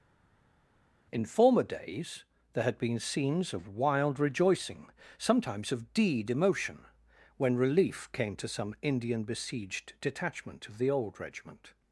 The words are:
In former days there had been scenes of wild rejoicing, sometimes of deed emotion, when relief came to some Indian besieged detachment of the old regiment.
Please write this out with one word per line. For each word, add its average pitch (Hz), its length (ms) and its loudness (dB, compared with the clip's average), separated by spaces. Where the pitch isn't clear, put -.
In 113 140 -2
former 220 380 6
days - 600 -8
there 113 100 0
had 120 140 2
been 117 220 0
scenes 156 520 -2
of 92 160 -8
wild 139 520 0
rejoicing, 147 720 0
sometimes 110 540 0
of 117 200 -4
deed 135 380 2
emotion, 170 540 2
when 127 200 2
relief 135 560 2
came 104 240 -2
to - 120 -8
some 104 360 -6
Indian 117 400 0
besieged 107 760 -8
detachment - 680 -6
of 104 100 -16
the 127 120 2
old 123 280 -2
regiment. - 540 -14